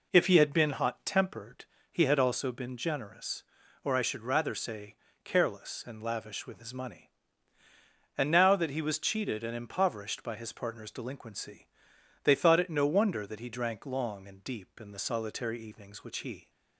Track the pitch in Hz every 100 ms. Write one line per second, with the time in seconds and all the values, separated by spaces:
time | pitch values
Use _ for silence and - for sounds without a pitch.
0 | _ 180 180 180 147 156 151 135 131 -
1 | - - 95 113 107 - - _ _ -
2 | 139 143 127 120 131 120 127 123 165 147
3 | 104 - - - _ _ _ _ 143 127
4 | 117 117 113 143 147 107 - 107 104 _
5 | _ _ - 185 147 101 - - - 110
6 | 113 113 104 104 - 107 113 127 127 92
7 | _ _ _ _ _ _ _ _ _ _
8 | _ - 143 170 190 196 160 147 151 147
9 | - 220 180 107 113 120 120 - 190 113
10 | 101 - 123 107 117 - 117 113 107 -
11 | 117 139 113 101 - 101 _ _ _ _
12 | _ _ - 139 170 165 180 151 147 175
13 | 220 113 101 107 120 113 120 107 139 131
14 | 120 101 98 98 120 120 92 - 104 98
15 | - 117 110 - 120 117 110 104 101 101
16 | 117 - 139 92 _ _ _